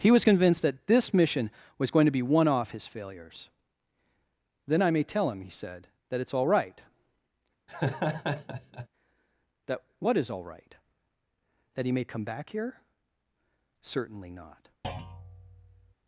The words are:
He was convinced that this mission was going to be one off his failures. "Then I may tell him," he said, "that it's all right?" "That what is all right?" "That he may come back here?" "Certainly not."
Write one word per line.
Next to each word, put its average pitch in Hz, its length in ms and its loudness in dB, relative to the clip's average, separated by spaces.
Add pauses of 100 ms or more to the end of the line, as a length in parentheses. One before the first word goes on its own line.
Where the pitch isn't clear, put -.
He 208 80 6
was 233 160 8
convinced 180 380 6
that 135 260 -2
this 240 240 4
mission 151 380 2 (280)
was 131 120 0
going 156 160 6
to 147 60 4
be 131 100 -2
one 156 260 4
off 123 240 0
his 110 160 -12
failures. 95 640 -14 (1160)
"Then 160 160 2
I 180 80 4
may 156 140 2
tell 190 260 -2
him," 98 120 -10
he 95 80 -14
said, 90 380 -14 (200)
"that 127 140 -4
it's - 100 -8
all 131 160 0
right?" 151 340 0 (2750)
"That - 180 -6 (160)
what 220 160 0
is 123 140 -2
all 95 120 -8
right?" 85 320 -18 (1000)
"That 127 100 -4
he 127 80 0
may 127 100 0
come 113 220 -8
back 113 240 -12
here?" 220 320 -8 (1000)
"Certainly 107 500 -8
not." 85 380 -20 (1400)